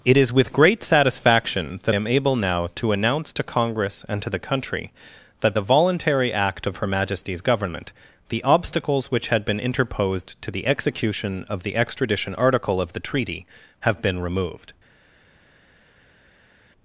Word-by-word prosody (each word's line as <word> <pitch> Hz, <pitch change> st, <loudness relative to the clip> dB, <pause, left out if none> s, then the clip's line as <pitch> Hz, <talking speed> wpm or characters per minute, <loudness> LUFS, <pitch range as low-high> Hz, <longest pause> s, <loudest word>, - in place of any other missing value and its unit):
It 130 Hz, +1 st, +6 dB
is 130 Hz, -3 st, +5 dB
with 130 Hz, 0 st, +4 dB
great 170 Hz, +10 st, +6 dB
satisfaction 120 Hz, -, +3 dB
that 115 Hz, -, +2 dB
am 105 Hz, 0 st, +1 dB
able 135 Hz, +1 st, +2 dB
now 90 Hz, -5 st, -1 dB
to 110 Hz, -3 st, 0 dB
announce 120 Hz, +10 st, 0 dB
to -, -, 0 dB
Congress 110 Hz, -4 st, -2 dB
and 105 Hz, -1 st, -4 dB
to -, -, -5 dB
the -, -, -2 dB
country 135 Hz, -3 st, -4 dB, 0.5 s
that -, -, +2 dB
the 105 Hz, -, 0 dB
voluntary 145 Hz, -, +3 dB
act 100 Hz, -1 st, -1 dB
of 100 Hz, -, -3 dB
Her 105 Hz, -, -4 dB
Majesty's 95 Hz, -2 st, -3 dB
Government 100 Hz, -7 st, -2 dB, 0.4 s
the 115 Hz, 0 st, -4 dB
obstacles 140 Hz, -2 st, +1 dB
which 120 Hz, -2 st, -1 dB
had 115 Hz, -3 st, +2 dB
been 105 Hz, 0 st, -2 dB
interposed 105 Hz, -7 st, -2 dB
to -, -, -6 dB
the -, -, -6 dB
execution 100 Hz, -4 st, -1 dB
of 100 Hz, -4 st, -6 dB
the 100 Hz, +2 st, -5 dB
extradition 115 Hz, -5 st, -1 dB
article 125 Hz, -4 st, +2 dB
of 90 Hz, -1 st, -3 dB
the -, -, -7 dB
treaty -, -, -4 dB, 0.3 s
have -, -, 0 dB
been 90 Hz, -2 st, 0 dB
removed. 90 Hz, -1 st, -5 dB
115 Hz, 155 wpm, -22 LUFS, 95-130 Hz, 0.5 s, It